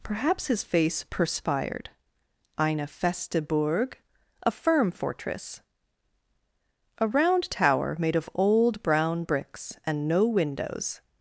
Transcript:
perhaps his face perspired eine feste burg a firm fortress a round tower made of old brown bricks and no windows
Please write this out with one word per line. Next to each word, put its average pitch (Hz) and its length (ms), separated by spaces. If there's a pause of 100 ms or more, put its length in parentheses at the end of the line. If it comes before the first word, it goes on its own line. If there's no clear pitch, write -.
perhaps 247 440
his 220 160
face 165 460
perspired - 800 (680)
eine 156 300
feste - 580
burg 160 520 (460)
a - 80
firm 285 400
fortress - 720 (1400)
a 226 80
round 339 420
tower 139 500
made 160 160
of 160 180
old 214 480
brown 160 440
bricks - 600
and 151 220
no 180 200
windows 156 760 (200)